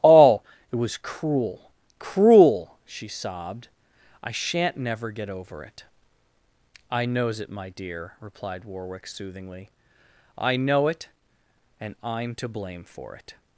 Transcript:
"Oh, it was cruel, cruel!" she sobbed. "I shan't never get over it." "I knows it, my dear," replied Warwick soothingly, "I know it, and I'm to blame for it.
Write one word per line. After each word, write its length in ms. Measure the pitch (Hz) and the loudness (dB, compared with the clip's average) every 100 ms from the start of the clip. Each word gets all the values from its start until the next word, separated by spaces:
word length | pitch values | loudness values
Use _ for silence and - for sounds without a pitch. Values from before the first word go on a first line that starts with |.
"Oh, 380 | 156 160 139 107 - - _ | 10 10 10 6 -4 -20 _
it 60 | 120 | -4
was 200 | 117 - | -4 -6
cruel, 720 | - - 156 143 110 - - _ _ _ | -12 -8 -2 0 -2 -6 -20 _ _ _
cruel!" 760 | - - 214 226 160 101 - - | -8 4 8 10 10 6 -8 -20
she 220 | - - 107 | -20 -16 -14
sobbed. 600 | - 107 90 87 117 - _ _ _ _ - | -10 -10 -8 -10 -12 -16 _ _ _ _ -14
"I 80 | - | -12
shan't 460 | 110 - 170 175 - | -8 -6 -2 -4 -4
never 340 | 120 110 113 | -6 -6 -8
get 180 | 107 101 | -10 -10
over 340 | 95 90 80 | -10 -12 -16
it." 220 | 71 - - _ _ _ _ _ _ _ _ - _ | -16 -20 -20 _ _ _ _ _ _ _ _ -20 _
"I 140 | 120 | -6
knows 340 | 120 123 120 110 | -4 -2 -4 -6
it, 100 | 104 | -12
my 200 | 101 95 | -12 -14
dear," 440 | 90 92 85 85 - | -12 -12 -10 -14 -18
replied 440 | 107 - 101 92 | -20 -14 -12 -12
Warwick 420 | 104 95 92 92 - | -14 -14 -12 -14 -16
soothingly, 640 | - 98 92 95 92 95 _ _ _ _ _ _ - | -16 -14 -14 -16 -16 -20 _ _ _ _ _ _ -6
"I 200 | 123 127 | -4 -2
know 320 | 135 143 147 | 0 0 0
it, 200 | 165 - _ _ _ _ _ _ _ | -4 -14 _ _ _ _ _ _ _
and 140 | 107 - | -14 -10
I'm 320 | 117 113 120 117 | -8 -6 -8 -8
to 120 | 123 | -10
blame 360 | 110 95 87 | -10 -10 -12
for 300 | 85 - 62 | -16 -16 -16
it. 200 | - - - _ | -16 -20 -20 _